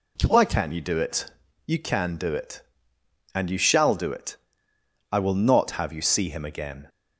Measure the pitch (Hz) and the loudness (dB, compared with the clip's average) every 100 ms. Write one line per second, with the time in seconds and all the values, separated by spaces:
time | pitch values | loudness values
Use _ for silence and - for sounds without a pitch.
0 | _ - - 233 226 117 80 82 76 82 | _ -2 4 6 6 2 0 -4 -2 0
1 | 80 - - _ _ _ - 160 - 113 | 0 -4 -8 _ _ _ -4 -4 0 -2
2 | 87 82 87 73 - - _ _ _ _ | -2 -2 -2 -4 -6 -16 _ _ _ _
3 | _ _ _ 95 90 92 - 156 147 92 | _ _ _ -4 -2 0 2 4 4 2
4 | 85 65 - - _ _ _ _ _ _ | -2 -6 -10 -16 _ _ _ _ _ _
5 | _ 107 98 95 113 127 - - 80 78 | _ 0 0 2 4 4 2 -6 -6 -4
6 | - - 90 76 76 73 73 69 71 _ | -2 -2 -2 -6 -8 -8 -8 -10 -16 _
7 | _ | _